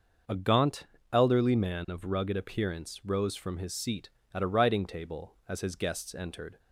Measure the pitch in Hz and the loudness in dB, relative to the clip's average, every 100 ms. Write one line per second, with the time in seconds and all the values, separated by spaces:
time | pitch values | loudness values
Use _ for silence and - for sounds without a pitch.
0 | _ _ - 98 95 113 143 - - - | _ _ -6 -2 4 6 4 0 -18 -20
1 | _ 117 127 123 120 120 95 87 87 87 | _ 4 6 6 4 4 2 -2 -6 -6
2 | 90 95 95 95 - - 101 82 78 - | -2 -2 0 -2 -4 -2 -2 -4 -10 -12
3 | 98 98 101 - 95 90 92 - - 104 | -2 0 0 -2 -6 -6 -6 -6 -6 -6
4 | - _ _ 92 92 107 120 107 95 82 | -8 _ _ -4 0 4 4 4 -2 -6
5 | 82 78 82 _ - 95 98 87 90 82 | -8 -10 -12 _ -10 -4 -4 -2 -4 -4
6 | - - 87 82 80 - _ | -10 -8 -10 -8 -14 -14 _